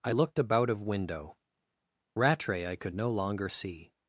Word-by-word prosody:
I 120 - 0
looked 155 +6 +2
about 120 -2 +4
of 105 -2 -1
window. 90 -7 -4 0.8
Rattray 115 - +3
I 90 - -4
could 95 -3 -7
no 110 +6 -1
longer 100 -2 -1
see. 85 -4 -6
105 Hz, 160 wpm, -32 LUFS, 90-120 Hz, 0.8 s, about